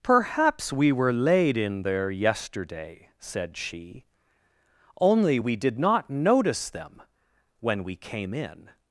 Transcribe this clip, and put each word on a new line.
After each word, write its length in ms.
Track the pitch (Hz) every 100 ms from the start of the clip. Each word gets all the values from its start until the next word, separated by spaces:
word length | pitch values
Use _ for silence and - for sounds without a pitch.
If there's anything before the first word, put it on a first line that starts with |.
"Perhaps 680 | - 247 220 - 311 302 -
we 180 | 135 147
were 220 | 127 127
laid 440 | 120 139 185 165 113
in 260 | 104 98
there 300 | 95 95 95
yesterday," 960 | 95 107 110 - 104 87 82 80 85 _ _
said 380 | - 104 85 80
she, 480 | - 85 85 - _ _ _ _ _ _ _ _ _ -
"only 380 | 185 220 190 131
we 180 | 117
did 240 | 113 127 113
not 300 | 180 220 -
notice 600 | 139 170 262 196 117 -
them 320 | 90 78 - - _ _ _ _ _
when 220 | 113 104
we 120 | 92
came 380 | 90 - 110 95
in." 360 | 123 110 - - _ _